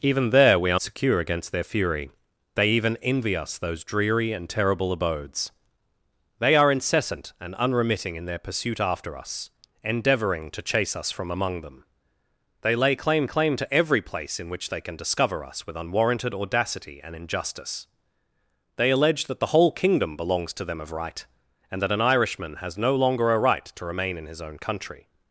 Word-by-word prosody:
Even 135 -4 +2
there 135 -5 +9
we 90 0 +1
are 90 - +3
secure - - 0
against 85 0 -4
their 90 - -1
fury; 85 -9 -2 0.5
they 100 +1 +5
even 115 +1 +2
envy 125 -6 0
us - - -6
those 85 -2 -6
dreary 110 +3 +1
and 85 -6 -7
terrible 95 -3 +1
abodes; 80 -6 -3 0.9
they - - +6
are 145 -1 +7
incessant 130 -2 0
and 90 +1 -10
unremitting 115 -6 0
in 80 - -9
their 85 -1 -6
pursuit 100 +5 -4
after 90 -5 -2
us, - - -8 0.3
endeavouring 110 - +1
to - - -9
chase - - 0
us - - -3
from 90 -2 -8
among 90 0 -3
them; 70 -4 -17 0.8
they 110 +1 +3
lay 135 +3 +3
claim 155 -3 +1
claim 155 0 +1
to - - -5
every 150 -6 +4
place 75 - -6
in 85 - -10
which 90 - -6
they - - -5
can - - -10
discover - - 0
us - - -10
with 85 - -10
unwarranted 110 +8 0
audacity 100 -7 -2
and 80 +1 -12
injustice; 80 0 -6 0.9
they 120 +2 +4
allege 150 +3 +3
that - - -8
the - - 0
whole 165 0 +6
kingdom 185 - +2
belongs 85 0 -2
to - - -7
them 80 - -6
of 75 +1 -11
right, 80 0 -7 0.4
and 95 +1 -6
that 100 - +1
an 105 +1 +1
Irishman 115 -10 +2
has 90 0 -8
no 125 +5 +2
longer 130 -3 +3
a 110 - +3
right - - +3
to - - -11
remain 90 +1 -3
in 80 -1 -11
his 80 +1 -13
own 75 -2 -11
country." - - -8
100 Hz, 185 wpm, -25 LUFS, 85-125 Hz, 0.9 s, there